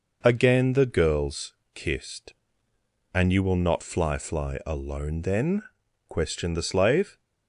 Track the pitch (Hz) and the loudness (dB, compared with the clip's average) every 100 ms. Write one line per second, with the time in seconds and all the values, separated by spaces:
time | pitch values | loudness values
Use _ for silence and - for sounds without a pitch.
0 | _ _ 120 120 127 127 131 131 131 - | _ _ 2 4 4 4 2 2 2 4
1 | 80 76 71 - - _ _ - 85 67 | 2 2 -2 -6 -14 _ _ -10 -6 -6
2 | - - - _ _ _ _ _ _ _ | -8 -18 -18 _ _ _ _ _ _ _
3 | _ 90 90 95 95 90 87 80 - - | _ 0 2 4 2 2 2 0 -2 -2
4 | 80 71 - 80 71 67 - 73 69 71 | 0 -2 -4 -4 -4 -6 -6 -8 -6 -6
5 | 76 80 92 101 151 208 - _ _ _ | -4 -4 -2 -2 0 -4 -6 _ _ _
6 | _ - 78 - 87 82 - 95 101 156 | _ -4 -4 -4 -4 -4 -2 2 2 2
7 | 196 _ _ _ | -2 _ _ _